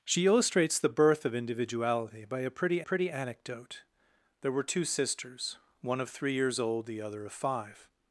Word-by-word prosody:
She 175 +1 +3
illustrates 195 -6 +5
the - - +3
birth 155 0 +5
of 120 - -1
individuality 115 -2 -2
by 130 +5 -5
a 130 0 -3
pretty 175 -1 0
pretty 185 +1 0
anecdote: 125 -3 -8 0.6
"There 135 - -1
were 140 +1 0
two 170 +5 -1
sisters, 125 -3 -2 0.3
one 130 0 -1
of 125 - -5
three 140 -2 -2
years 130 -2 +1
old, 115 0 -1
the 110 -2 -8
other 105 0 -9
of 105 - -12
five. 115 -7 -5
130 Hz, 180 wpm, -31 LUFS, 115-150 Hz, 0.6 s, illustrates